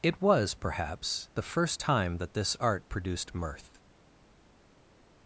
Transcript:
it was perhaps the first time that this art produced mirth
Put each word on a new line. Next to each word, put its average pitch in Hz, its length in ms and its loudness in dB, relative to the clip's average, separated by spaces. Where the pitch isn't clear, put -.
it 165 160 2
was 180 360 4
perhaps - 800 -4
the 113 80 -2
first - 360 0
time 92 420 2
that 90 120 -4
this - 240 -2
art 104 320 0
produced 90 460 -4
mirth 80 460 -8